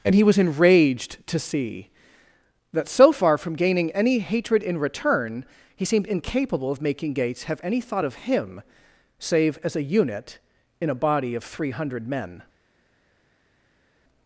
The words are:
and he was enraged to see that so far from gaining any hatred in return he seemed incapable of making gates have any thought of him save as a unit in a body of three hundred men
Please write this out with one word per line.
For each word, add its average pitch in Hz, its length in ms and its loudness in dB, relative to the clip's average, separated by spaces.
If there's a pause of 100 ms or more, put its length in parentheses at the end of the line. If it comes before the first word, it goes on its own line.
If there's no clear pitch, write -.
and 196 120 4
he 208 80 6
was 202 140 6
enraged 165 880 4
to 165 120 -4
see 110 500 -6 (840)
that 160 140 -4
so 277 240 8
far 160 260 2
from 165 180 -8
gaining 175 360 0
any 233 280 0
hatred 214 440 -2
in 175 140 -4
return 135 680 -2 (300)
he 190 100 -4
seemed 190 240 0
incapable 185 640 -4
of 135 100 -6
making 147 320 -4
gates 123 300 -4
have 160 200 -6
any 226 180 -2
thought 196 240 -4
of 131 100 -4
him 107 480 -6 (560)
save 160 460 0
as 165 100 -4
a 156 80 -2
unit 139 560 -2 (420)
in 160 100 -2
a 135 40 -2
body 135 400 -2
of 113 100 -6
three 147 280 -6
hundred 123 360 -8
men 104 360 -8 (1800)